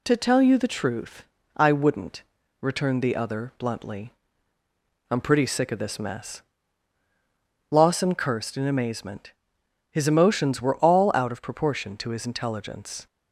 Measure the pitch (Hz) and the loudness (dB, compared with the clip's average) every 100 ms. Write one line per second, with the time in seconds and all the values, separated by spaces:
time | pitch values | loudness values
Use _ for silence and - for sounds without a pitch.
0 | - 240 - 254 262 262 247 - 131 117 | 0 0 4 4 6 4 0 -2 -2 -4
1 | - - _ _ _ - 151 147 147 120 | -10 -18 _ _ _ 2 4 6 2 0
2 | 95 - _ _ _ _ 131 - 139 131 | -12 -14 _ _ _ _ -6 -4 -2 0
3 | 123 - 113 107 120 _ 123 117 107 101 | -2 -2 -4 -6 -10 _ -6 -6 -10 -12
4 | 117 _ _ _ _ _ _ _ _ _ | -14 _ _ _ _ _ _ _ _ _
5 | _ 123 - 147 127 - 127 107 104 - | _ -4 2 2 2 -4 -4 -6 -6 -8
6 | 104 104 - - _ _ _ _ _ _ | -8 -10 -12 -18 _ _ _ _ _ _
7 | _ _ _ _ _ _ _ 151 160 175 | _ _ _ _ _ _ _ 4 4 4
8 | 185 175 - 113 - - 139 139 117 110 | -2 -2 -2 -4 -6 -4 -2 -2 -2 -6
9 | 98 101 - _ _ _ _ _ _ 160 | -12 -14 -18 _ _ _ _ _ _ -2
10 | 147 156 185 214 143 123 120 - 156 180 | 2 6 6 4 -2 0 -2 2 4 6
11 | 202 - 123 120 - 120 156 123 104 101 | 4 0 -2 -6 -10 -4 -2 -2 -8 -10
12 | 120 117 120 120 120 107 - 110 - - | -8 -6 -8 -6 -6 -6 -8 -14 -12 -16
13 | - _ _ | -16 _ _